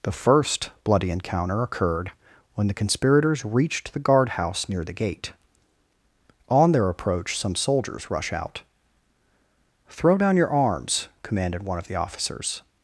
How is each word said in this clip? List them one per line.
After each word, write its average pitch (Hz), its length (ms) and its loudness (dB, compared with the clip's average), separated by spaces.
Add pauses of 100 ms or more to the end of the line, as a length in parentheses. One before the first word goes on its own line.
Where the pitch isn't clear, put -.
The - 80 -2
first - 600 2 (120)
bloody 95 260 2
encounter 90 520 -2
occurred 90 500 -2 (440)
when 104 120 0
the 98 60 0
conspirators 143 720 2
reached 123 500 -2
the 147 60 -4
guardhouse 127 680 2
near 90 140 -2
the 92 100 -8
gate. 95 400 -6 (1120)
On 156 240 6
their 110 180 4
approach 87 480 -2
some 92 180 -2
soldiers - 540 -2
rush 78 220 -4
out. - 300 -8 (1300)
"Throw 180 300 2
down 196 200 2
your 170 120 2
arms!" 110 600 -2 (120)
commanded 90 420 -2
one 95 140 -6
of 85 100 -10
the 95 80 -8
officers. - 680 -6 (220)